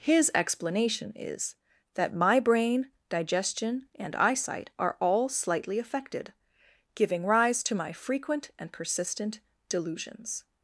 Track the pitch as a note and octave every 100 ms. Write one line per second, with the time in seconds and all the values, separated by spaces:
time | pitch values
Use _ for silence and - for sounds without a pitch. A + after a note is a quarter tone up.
0 | - D#4+ D4+ - E3+ - E3+ F#3+ A#3 -
1 | - - - - - - _ _ _ -
2 | F3 E3+ F3+ B3+ A#3 A#3 A#3 B3 C4 _
3 | _ E3+ E3 F3+ F#3+ - A3+ B3+ C4 -
4 | - - G#3 B3+ - - - - F3+ -
5 | F3+ G3+ C4 - - E3 F#3 G#3 A#3 C#4
6 | C4+ - - _ _ _ _ _ _ -
7 | G#3 F3 F#3 A3 A#3+ A#3+ - G3+ D#3 E3
8 | - C4+ C#4 D4 - - E3 - - -
9 | F3+ - G#3+ A3 _ _ _ F3+ E3 D#3+
10 | - - - - _ _